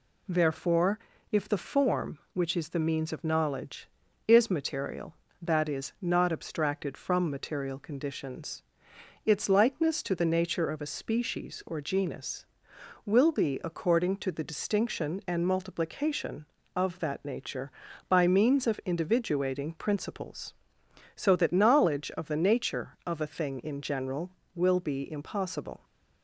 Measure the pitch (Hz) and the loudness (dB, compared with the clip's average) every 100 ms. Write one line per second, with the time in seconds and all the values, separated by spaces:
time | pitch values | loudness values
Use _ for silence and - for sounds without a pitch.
0 | _ _ - 175 165 160 175 170 180 214 | _ _ -4 2 2 2 0 2 2 0
1 | _ _ _ 208 - 190 - 285 269 139 | _ _ _ -2 0 -4 0 2 2 0
2 | 131 147 _ 180 170 180 156 170 160 160 | -2 -10 _ -2 0 -2 -2 0 0 0
3 | 160 156 160 160 151 135 - - - _ | -2 -4 0 2 0 -2 -8 -14 -18 _
4 | _ _ - 233 - 170 - 135 139 67 | _ _ 6 6 6 -2 -2 -6 -6 -8
5 | - - _ _ 170 160 156 139 - _ | -12 -14 _ _ 0 0 0 -4 -6 _
6 | 175 175 175 160 - - 151 147 139 - | 0 2 2 -2 -4 -2 -2 -2 -6 -8
7 | - 180 175 139 - 147 135 135 - 139 | -2 0 0 -4 -4 -4 -4 -6 -8 -6
8 | 139 - 135 127 147 - _ _ _ - | -6 -6 -10 -10 -10 -12 _ _ _ -20
9 | - - - 202 - 196 247 - 320 - | -20 -6 0 2 4 4 4 2 0 0
10 | - 180 170 165 170 - 156 151 147 - | -4 0 2 2 0 0 -2 -4 -8 -8
11 | - 226 240 - - - - 160 143 190 | -2 0 0 -6 -8 -12 -6 -6 -2 0
12 | 180 147 - - _ _ _ - - - | 0 -4 -8 -10 _ _ _ -20 -20 -14
13 | - 220 320 302 156 135 160 - 180 170 | 2 4 4 4 0 0 -6 -2 2 4
14 | 180 196 190 160 147 156 - 208 226 - | 2 0 -2 -4 -6 -6 -2 0 0 -2
15 | 147 185 - 175 175 185 185 170 160 - | -4 -4 -2 0 2 0 -2 -4 -4 -2
16 | 311 - - 143 151 _ _ - 185 - | -2 -2 -6 -8 -14 _ _ -2 -2 -2
17 | 151 - - 131 - 131 135 - - - | -4 -4 -6 -8 -6 -6 -8 -10 -20 -20
18 | _ 185 175 185 226 269 247 214 - 170 | _ 4 6 6 6 4 2 -2 -2 -2
19 | 160 240 - 143 135 135 147 160 - 202 | 2 0 2 0 0 -2 -6 -4 -2 -2
20 | - - - - - _ _ _ _ - | -2 -8 -10 -10 -14 _ _ _ _ -20
21 | - - - 180 170 180 214 285 185 143 | -20 -2 2 4 4 4 6 6 4 2
22 | - - - 156 185 240 - 131 123 _ | -4 -8 -4 0 2 2 0 -4 -6 _
23 | - 160 151 - 147 135 156 143 139 139 | -8 -4 -4 -4 -4 -4 -6 -6 -4 -2
24 | 131 139 180 _ _ 175 185 180 180 135 | -2 -4 -6 _ _ 0 2 2 0 -4
25 | - 151 - 208 185 - - - _ _ | -4 -8 -6 -4 -2 -4 -8 -12 _ _
26 | _ _ | _ _